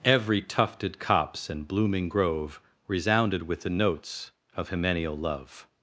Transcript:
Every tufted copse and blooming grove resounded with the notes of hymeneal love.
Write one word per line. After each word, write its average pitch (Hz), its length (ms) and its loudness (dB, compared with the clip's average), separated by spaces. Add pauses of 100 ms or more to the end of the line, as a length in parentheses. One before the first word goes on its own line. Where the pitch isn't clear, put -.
Every 110 360 4
tufted - 560 -2
copse - 500 0
and 76 200 -6
blooming 95 420 0
grove 80 540 0 (260)
resounded 95 640 0
with 85 140 -4
the 95 60 -4
notes 90 640 -2 (240)
of 87 140 -6
hymeneal 85 500 -2
love. 73 480 -6 (160)